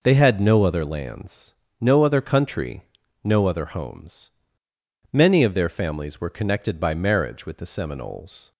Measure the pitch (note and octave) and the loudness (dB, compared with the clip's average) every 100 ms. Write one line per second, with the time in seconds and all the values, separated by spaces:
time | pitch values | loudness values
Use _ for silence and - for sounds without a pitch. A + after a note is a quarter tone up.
0 | B2+ C3+ C#3 G2+ G#2 A2 F#2+ E2 D2 D2+ | 4 6 4 4 4 4 4 0 -6 -8
1 | B1+ A1 - - - _ _ _ A#2 C#3+ | -8 -12 -16 -20 -20 _ _ _ 2 4
2 | D3 C#3 - C#3 C#3+ - B1+ - _ _ | 4 0 0 0 0 -4 -8 -10 _ _
3 | _ _ G#2+ G#2+ G2 E2 D2 F#2 B1+ G1+ | _ _ 0 2 2 -2 -6 -8 -10 -14
4 | F2 - - _ _ _ _ _ _ _ | -20 -20 -20 _ _ _ _ _ _ _
5 | _ C3+ F3 F#3 A2+ F#2 E2+ - E2+ D2+ | _ 2 4 6 2 2 -2 -2 -6 -6
6 | D2 - E2+ - G#2 G2+ - E2 E2+ D#2+ | -10 -8 -10 -6 -4 -2 -4 -4 -4 -2
7 | G2 G#2 B1+ A1+ - D#2 E2+ - D#2+ C#2 | 0 0 -2 -8 -14 -12 -12 -8 -8 -8
8 | G#1+ G1+ F#2 - - | -10 -14 -16 -20 -20